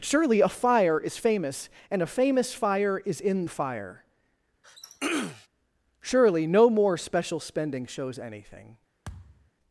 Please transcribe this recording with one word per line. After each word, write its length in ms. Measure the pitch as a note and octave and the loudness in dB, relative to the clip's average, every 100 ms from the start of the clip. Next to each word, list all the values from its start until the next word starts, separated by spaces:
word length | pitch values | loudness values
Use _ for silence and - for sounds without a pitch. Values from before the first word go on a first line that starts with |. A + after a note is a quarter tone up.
Surely 380 | - C#4+ D#4+ A3 | 2 2 4 4
a 80 | F#3 | 2
fire 500 | - A#3+ A#3+ F3+ D#3 | 2 2 4 4 2
is 180 | - - | -2 -2
famous 520 | A3+ G#3+ C#3+ C#3 - - _ | 0 0 -2 -8 -14 -20 _
and 120 | G3 | -2
a 60 | E3 | -2
famous 460 | - C4+ C4 A#3+ | 0 2 2 -2
fire 460 | - G#3+ G3 G3+ F#3+ | -2 0 0 0 -2
is 220 | - D#3+ | -4 -2
in 240 | G3+ F#3+ | -2 -2
the 60 | E3+ | -4
fire. 560 | - C#3 A#2 F#2+ - _ _ _ _ _ _ _ - - _ D4+ D#4+ G3 B2+ _ _ _ _ _ _ | -4 -6 -6 -10 -16 _ _ _ _ _ _ _ -20 -20 _ -6 -6 -6 -12 _ _ _ _ _ _
Surely 440 | - B3+ A#3 E3 D#3+ | -2 4 4 4 2
no 240 | F#3+ A#3 | 6 6
more 280 | G#3+ G3+ E3+ | 6 2 0
special 420 | - F3 - D#3+ | -2 -4 -2 -8
spending 460 | - - D3+ C3 B2 | -6 -6 -6 -6 -8
shows 340 | - C3 A#2 | -8 -10 -10
anything. 580 | A#2 G#2 - F#2+ A2 A2+ _ _ - - - _ _ _ _ | -12 -14 -18 -20 -20 -20 _ _ -18 -18 -20 _ _ _ _